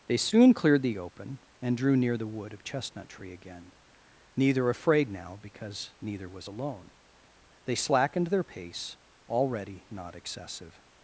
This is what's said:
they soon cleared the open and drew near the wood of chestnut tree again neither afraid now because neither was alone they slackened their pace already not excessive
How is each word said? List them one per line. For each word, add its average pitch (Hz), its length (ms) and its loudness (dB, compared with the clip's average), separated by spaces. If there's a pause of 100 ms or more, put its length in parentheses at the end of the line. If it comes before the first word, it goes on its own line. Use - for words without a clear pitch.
they 120 100 2
soon 240 360 8
cleared 143 280 4
the 120 160 -2
open 101 420 -12 (220)
and 123 160 0
drew 135 180 4
near 123 220 2
the 110 100 -6
wood 107 260 -10
of 104 100 -18
chestnut - 440 -10
tree - 240 -16
again 90 420 -16 (600)
neither 131 340 4
afraid 151 400 2
now 90 320 -10
because - 600 -12
neither 98 280 -8
was 92 180 -14
alone 104 460 -10 (760)
they 123 100 0
slackened 143 520 2
their 185 160 0
pace - 540 -12 (300)
already 113 600 -2
not 87 260 -12
excessive - 680 -14 (220)